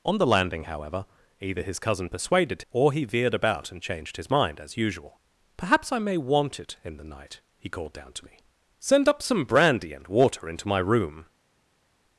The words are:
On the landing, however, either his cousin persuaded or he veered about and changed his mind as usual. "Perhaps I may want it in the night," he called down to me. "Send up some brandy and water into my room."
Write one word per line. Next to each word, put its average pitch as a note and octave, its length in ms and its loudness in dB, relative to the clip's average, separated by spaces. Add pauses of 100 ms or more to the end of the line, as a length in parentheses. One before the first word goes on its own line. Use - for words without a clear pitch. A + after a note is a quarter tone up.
On G3+ 140 0
the F#3 100 4
landing, F2+ 360 2
however, D#2 420 -6 (340)
either F#2+ 220 -4
his F#2 180 -6
cousin F#2 300 -2
persuaded C#3+ 600 0
or C3+ 220 4
he C3+ 120 -2
veered A#2+ 300 0
about G2+ 360 -2
and F2+ 100 -14
changed D#2+ 360 -10
his D#2+ 120 -10
mind G2 320 2
as D2+ 160 -12
usual. G2+ 420 -4 (380)
"Perhaps D4 340 0
I B3 80 -2
may G3+ 200 -2
want C#3+ 420 0
it - 240 -14
in D#2+ 140 -10
the D2 60 -16
night," D2 360 -16 (160)
he - 140 -12
called D#2+ 240 -8
down C#2 180 -16
to - 140 -14
me. - 140 -20 (380)
"Send C#4 300 4
up C#4+ 140 0
some F#3 220 0
brandy A2+ 500 4
and C#2 120 -18
water A2+ 400 4
into E2 220 -6
my G2 100 4
room." F2+ 460 0 (920)